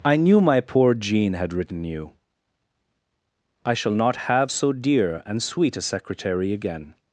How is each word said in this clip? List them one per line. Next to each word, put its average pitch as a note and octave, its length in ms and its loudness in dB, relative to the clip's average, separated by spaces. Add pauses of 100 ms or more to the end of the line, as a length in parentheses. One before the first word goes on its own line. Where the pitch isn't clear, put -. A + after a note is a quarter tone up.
I D3 120 4
knew F#3 260 6
my C#3+ 200 4
poor B2 340 4
Jean G#2 380 0
had F2 200 -4
written F2 300 -6
you. D#2 300 -10 (1500)
I A#2+ 120 0
shall A2+ 160 -2
not A2+ 240 0
have C3 360 0
so - 220 -2
dear B2 540 0
and A2 180 -4
sweet E3 320 -2
a F#2 60 -8
secretary F#2+ 720 -4
again. E2 420 -8 (180)